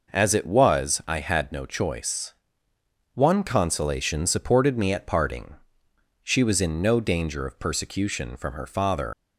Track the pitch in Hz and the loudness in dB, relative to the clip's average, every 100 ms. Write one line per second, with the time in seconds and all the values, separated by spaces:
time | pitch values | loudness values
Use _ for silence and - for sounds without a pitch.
0 | _ 95 104 107 - 110 127 71 69 - | _ 0 2 2 2 6 6 4 0 -4
1 | - 80 73 82 73 71 65 - 92 58 | -2 -6 0 -2 0 -8 -8 -4 -4 -4
2 | - - - _ _ _ _ _ _ _ | -8 -8 -10 _ _ _ _ _ _ _
3 | _ 120 143 202 190 107 85 - 73 67 | _ 2 2 4 0 0 0 0 -2 -2
4 | - 76 85 - - 123 139 120 95 98 | -2 -2 -2 -2 2 4 4 2 0 -2
5 | - 87 76 60 50 76 _ _ _ _ | -2 0 0 -4 -12 -20 _ _ _ _
6 | _ _ - - 117 95 90 80 101 120 | _ _ -2 2 2 2 0 0 2 2
7 | 101 85 82 71 67 - 85 76 - - | 2 0 0 -4 -6 -6 -4 -4 -6 -4
8 | 101 - 60 62 78 71 - - 98 85 | -4 -4 -8 -8 -8 -8 -8 -2 -2 -2
9 | 58 53 _ | -4 -8 _